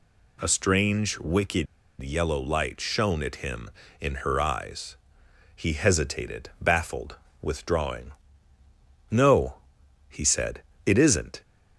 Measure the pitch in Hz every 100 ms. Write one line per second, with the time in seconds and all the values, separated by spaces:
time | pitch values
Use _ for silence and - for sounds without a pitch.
0 | _ _ _ - - - 98 95 104 104
1 | 104 - 78 92 101 92 73 _ _ -
2 | 65 78 82 73 67 76 71 - - -
3 | 107 80 69 - 69 58 53 - - -
4 | 73 69 69 67 76 57 50 - - -
5 | _ _ - _ - - 85 76 98 85
6 | 69 - 60 53 - - - 82 82 65
7 | 52 - _ _ - 69 - 85 71 60
8 | 64 - _ - _ _ - _ _ _
9 | _ 110 139 104 65 - - _ - _
10 | _ - - - 58 - _ _ - 110
11 | 156 80 58 - _ _ _